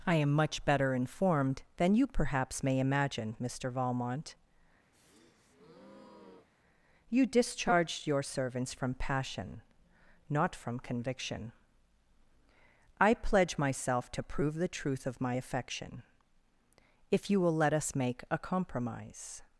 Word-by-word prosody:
I 175 - +4
am 145 -2 +3
much 155 +1 +2
better 135 -3 +4
informed 135 +1 +1 0.2
than 175 +3 +5
you 265 +6 +5
perhaps 135 - -2
may 130 -1 +2
imagine 130 -4 0
Mister 125 +2 -5
Valmont. 125 +2 -3 2.7
You 255 +3 +5
discharged 220 -9 +2
your 140 -2 +2
servants 130 -2 -3
from 130 -1 -4
passion 135 -1 -5 0.7
not 155 +5 +1
from 120 +1 -7
conviction. 120 -3 -6 1.5
I 200 +4 +8
pledge 200 -7 +2
myself 130 -3 0
to - - -5
prove 150 +1 -2
the 180 +3 -1
truth 135 -2 -4
of 130 -2 -6
my 125 -1 -1
affection, 130 0 -6 1.1
if 200 0 +1
you 200 -1 +4
will 170 -2 +3
let 150 -1 +4
us 155 -2 0
make 125 -2 -2
a 165 - +1
compromise. 125 - -5
140 Hz, 120 wpm, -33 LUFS, 125-170 Hz, 2.7 s, I